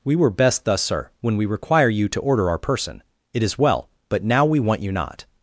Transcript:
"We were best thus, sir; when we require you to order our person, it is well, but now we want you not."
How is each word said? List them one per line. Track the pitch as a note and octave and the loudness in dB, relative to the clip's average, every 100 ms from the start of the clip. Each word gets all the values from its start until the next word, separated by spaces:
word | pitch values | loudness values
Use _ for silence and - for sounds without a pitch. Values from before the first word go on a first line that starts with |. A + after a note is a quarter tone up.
"We | C3 | 0
were | D#3+ C#3+ | 2 2
best | F#2 B2+ - | 4 2 2
thus, | - F#2+ | -2 -2
sir; | - E2 - _ | -2 -4 -6 _
when | A#2 G#2+ | -2 0
we | |
require | G#2 G#2 - D#3+ B2+ | -2 -4 0 2 2
you | G#2+ G#2 | 2 0
to | - | -2
order | C#3 B2+ F2+ | 0 0 2
our | E2+ | 0
person, | - C3 - G#1 _ _ _ | -2 -4 -6 -12 _ _ _
it | A#2+ | -2
is | G#2+ - | -2 2
well, | C#3+ C2+ - _ _ | 0 0 -6 _ _
but | G2+ | -4
now | G2+ B2 | 0 2
we | D3+ D3+ | 2 2
want | G#2+ A2 | 0 -2
you | G2 | -2
not." | F#2+ - - - _ | -4 -6 -10 -20 _